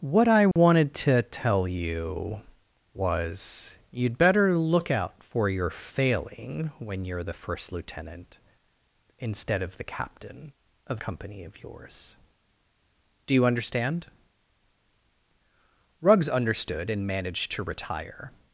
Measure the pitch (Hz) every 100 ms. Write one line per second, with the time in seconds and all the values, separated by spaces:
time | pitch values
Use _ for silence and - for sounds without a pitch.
0 | 139 180 240 220 202 170 170 165 147 -
1 | 143 123 120 - 123 98 92 92 85 82
2 | 82 82 87 104 - - _ _ _ -
3 | 95 85 85 92 - - - - _ 123
4 | 123 117 175 202 196 175 160 170 170 123
5 | 90 - - 120 101 95 87 - - -
6 | 135 104 - - 117 151 160 - 110 95
7 | 92 90 87 - - 85 - 90 - -
8 | 80 82 - - _ _ _ _ _ _
9 | _ _ 120 104 - 98 92 - - -
10 | - - - - 147 _ _ _ - 113
11 | - 92 98 101 90 - - - - -
12 | - - _ _ _ _ _ _ _ _
13 | _ _ - 131 123 120 - 123 123 170
14 | - _ _ _ _ _ _ _ _ _
15 | _ _ _ _ _ _ _ _ _ _
16 | 170 214 147 123 113 107 - 78 95 104
17 | 98 95 92 85 - - 85 80 - 80
18 | 82 - 135 - _